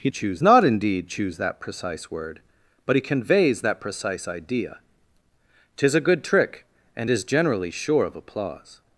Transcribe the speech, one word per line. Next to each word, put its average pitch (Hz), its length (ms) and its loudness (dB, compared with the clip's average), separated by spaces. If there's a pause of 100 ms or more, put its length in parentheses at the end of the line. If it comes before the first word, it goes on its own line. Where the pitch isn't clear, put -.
He 143 100 0
choose 95 300 -6
not, 220 240 8
indeed, 101 440 0
choose 95 300 -4
that 92 200 -4
precise - 500 -10
word, 80 300 -10 (480)
but 135 80 2
he 135 80 4
conveys 143 600 2
that 104 180 -2
precise 98 480 -6
idea. 87 500 -6 (1000)
'Tis 139 200 2
a 156 40 6
good 151 220 2
trick, - 440 0 (280)
and 113 160 -4
is 110 140 0
generally 127 460 0
sure 143 340 0
of 82 100 -4
applause. 85 680 -10 (160)